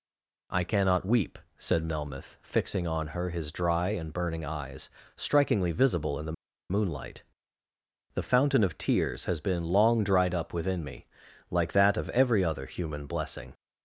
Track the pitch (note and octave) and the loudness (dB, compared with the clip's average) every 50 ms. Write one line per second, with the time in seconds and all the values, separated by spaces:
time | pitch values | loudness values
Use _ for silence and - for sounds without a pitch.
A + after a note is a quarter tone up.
0 | _ _ _ _ _ _ _ _ _ _ - F#2 F2+ - - G2+ G2 F#2+ F#2 F2+ | _ _ _ _ _ _ _ _ _ _ -2 -2 0 0 0 2 4 4 2 2
1 | - F#2 A#2 A#2+ D#2+ B1+ _ - - _ _ _ - - F2+ E2 E2 D#2+ D#2+ D2+ | 2 2 2 2 0 -2 _ -18 -20 _ _ _ -2 0 0 0 2 0 -2 -2
2 | D2 C#2+ C2+ C2+ - - - _ _ - - A2+ G2+ - - F#2+ F2 E2+ D#2+ D#2+ | -4 -4 -8 -10 -12 -14 -20 _ _ -2 -2 -2 -2 0 -4 -2 -2 0 -2 -2
3 | D#2 D#2 D#2+ F2+ F2+ F2 D#2+ E2+ D#2 D2+ - - F2 E2+ E2+ E2+ F2 F#2+ G#2+ F#2 | -2 -4 -4 -4 -4 -2 -4 -4 -6 -6 -4 -2 0 2 2 2 0 -2 -2 -4
4 | D#2+ D#2+ D2+ - D2+ E2+ D#2+ E2 D#2 D2 D#2 D2+ C#2+ C2+ C2+ C2 - - _ - | -4 -4 -4 -2 -2 -2 -2 -4 -4 -4 -4 -6 -6 -8 -10 -12 -14 -16 _ -20
5 | - - _ - - - - C#3+ C#3+ - B2+ G2+ F#2 F2 D#2+ F2+ C3 C3 G2+ E2 | -20 -20 _ -10 -6 2 2 2 4 4 2 2 2 0 2 2 2 2 2 0
6 | D2+ D#2 C#2+ C#2 D#2 D#2 D#2+ _ _ _ _ _ _ _ F#2 G#2 G#2+ F2+ D2+ C2 | -2 -2 -2 -2 -4 -6 -6 _ _ _ _ _ _ _ -2 0 0 0 -2 -6
7 | B1 A1+ A1+ - _ _ _ _ _ _ _ _ _ _ _ _ _ _ _ _ | -8 -10 -12 -16 _ _ _ _ _ _ _ _ _ _ _ _ _ _ _ _
8 | _ _ _ - - - - B2+ C#3+ C#3+ C#3 B2 G#2 F2+ - - - - B2+ F#2+ | _ _ _ -6 0 2 4 4 4 4 4 4 4 2 0 -4 -2 0 2 2
9 | E2 C#2 B1 - - - F2+ D#2 - G2 F#2 F2 E2+ E2 F2+ G2+ G#2+ A#2 A#2 A#2 | 2 0 -4 -4 -2 -2 -2 -2 0 -2 -2 0 0 2 4 4 4 4 4 2
10 | G#2 G2 F#2+ F2+ F2+ F#2 F2 F2 E2 - - E2+ E2 F#2+ F#2 F2+ D#2 C#2 C2 B1 | 2 4 4 4 4 2 0 -2 -4 -2 -4 -2 -2 0 -2 -2 -4 -6 -8 -12
11 | - _ _ - - - - - _ _ F2 F2 E2+ D#2+ - G2 G2 G2+ G2+ F2+ | -16 _ _ -20 -20 -20 -20 -20 _ _ 0 0 0 2 4 4 4 4 2 0
12 | D#2 - C#2+ A#2+ C3+ B2 A#2+ G2+ F#2 E2 D#2 C#2 C2+ - - - E2+ D#2 D2+ D2 | -4 0 2 2 2 4 4 2 2 2 0 -4 -6 -8 -6 -4 -4 -4 -4 -6
13 | C#2+ C#2 E2+ E2 D2+ - - - B1 B1+ C2 _ _ _ _ _ | -6 -4 -4 -4 -4 -4 -6 -8 -10 -12 -14 _ _ _ _ _